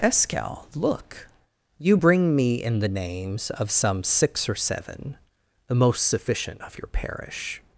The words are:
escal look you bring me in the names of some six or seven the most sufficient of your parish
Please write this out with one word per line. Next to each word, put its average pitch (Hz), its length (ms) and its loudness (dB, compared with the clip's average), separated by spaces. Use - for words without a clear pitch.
escal - 640 0
look - 520 -4
you 196 160 6
bring 175 400 6
me 123 200 4
in 117 240 0
the 104 100 2
names 95 640 -4
of - 200 -4
some 98 320 0
six - 460 0
or 110 60 -2
seven - 640 -6
the 127 80 -2
most 123 340 4
sufficient - 540 -2
of - 160 -16
your - 140 -12
parish - 720 -6